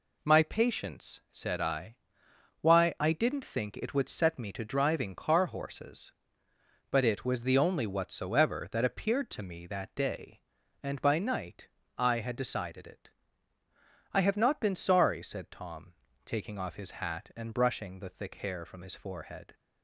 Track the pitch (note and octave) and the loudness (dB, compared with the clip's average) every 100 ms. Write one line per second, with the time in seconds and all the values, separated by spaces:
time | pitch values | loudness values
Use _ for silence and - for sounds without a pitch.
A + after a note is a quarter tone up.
0 | _ _ D3+ D#3 D#3+ - A#3+ - F#2+ C2+ | _ _ 4 4 4 0 0 0 -8 -8
1 | - - _ - G#2+ F2 E2 D#2 F#2+ - | -10 -10 _ -8 -4 0 0 -2 -6 -18
2 | _ _ _ _ _ _ D#3+ E3+ E3+ - | _ _ _ _ _ _ 6 6 6 2
3 | D#3 E3 A#3+ C#4 - - G#2+ - - C#3 | 0 2 0 0 -4 -4 -4 -6 0 0
4 | C3 - D#3+ - G#2+ - G#2+ C3+ C#3+ D#3+ | 2 2 2 2 -6 -6 -4 2 2 2
5 | G#2 F2+ - E3 F#3 F#2+ - - - - | -2 -4 2 2 2 -2 -6 -8 -12 -12
6 | - _ _ _ _ _ _ _ _ C3+ | -16 _ _ _ _ _ _ _ _ 4
7 | B2+ G#2 B2+ B2 B2 C3 E3 F3+ G#2+ F#2+ | 4 2 0 0 4 4 4 2 0 -2
8 | F#2 - F#2 A#2+ D3 D#2+ E2+ A2+ B2 - | -2 -2 2 2 2 0 -2 0 0 0
9 | G#3+ B3+ C4+ - F#2 E2+ F2 G2 F#2+ - | -2 -2 -2 -6 -6 -10 -6 -6 -6 -2
10 | C3+ E2 - - _ _ _ _ C#3 C#3 | -2 -4 -10 -20 _ _ _ _ -6 2
11 | C#3+ D#3 G#3+ A#3+ F2 - - _ _ - | 2 2 0 -4 -6 -14 -20 _ _ 0
12 | B2 A#2 A2+ A#2+ C3 A2+ F2 E2+ - - | 0 2 -2 -2 0 0 -2 -8 -14 -18
13 | - _ _ _ _ _ _ _ _ _ | -20 _ _ _ _ _ _ _ _ _
14 | _ F#3 F#3 G3+ - G3+ C#3 F#2+ - F#3 | _ 2 2 4 2 2 -2 0 4 6
15 | C#3+ E2 - G2 E2+ - F2+ E2 F2 _ | 4 2 -4 -6 -8 -10 -10 -10 -14 _
16 | _ _ - A2+ - G2+ F#2 - G2 - | _ _ -4 -4 -4 -6 -6 -4 -6 -4
17 | F2+ E2 - - A2+ A#2 B2 - F#2+ F#2 | -4 -6 -8 -10 -4 2 2 2 -8 -8
18 | F#2+ _ G2 - G2 F#2 E2+ F2+ F#2 - | -10 _ -10 -6 -6 -4 -8 -10 -8 -6
19 | G2+ F2+ - E2 E2+ - _ _ | -6 -8 -10 -12 -14 -20 _ _